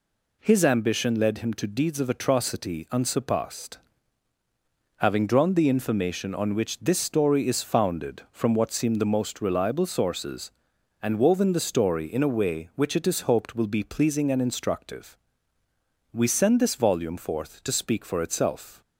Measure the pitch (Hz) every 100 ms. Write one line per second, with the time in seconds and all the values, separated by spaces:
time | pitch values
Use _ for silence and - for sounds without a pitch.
0 | _ _ _ _ - 220 165 120 110 107
1 | 123 113 110 107 117 107 104 107 160 143
2 | 127 120 - 131 - - 101 80 - 123
3 | 127 135 120 87 58 - - - _ _
4 | _ _ _ _ _ _ _ _ _ _
5 | 107 104 104 123 170 180 151 131 131 107
6 | 90 87 98 92 104 104 113 - 113 180
7 | - 156 147 143 123 117 - 117 101 82
8 | 71 65 - - 120 110 113 - 120 110
9 | 104 107 101 - 101 90 98 143 180 -
10 | 95 - 69 62 - _ _ _ _ _
11 | 107 107 139 185 196 170 - 131 98 82
12 | 78 113 147 113 95 80 85 - 147 170
13 | 185 170 - 117 - 113 110 107 - -
14 | 156 147 143 131 127 - - 85 - 60
15 | - _ _ _ _ _ _ _ _ _
16 | _ 113 117 - 202 240 240 - 110 87
17 | 82 87 - 78 76 - - - - 110
18 | - 90 82 - 117 - - - _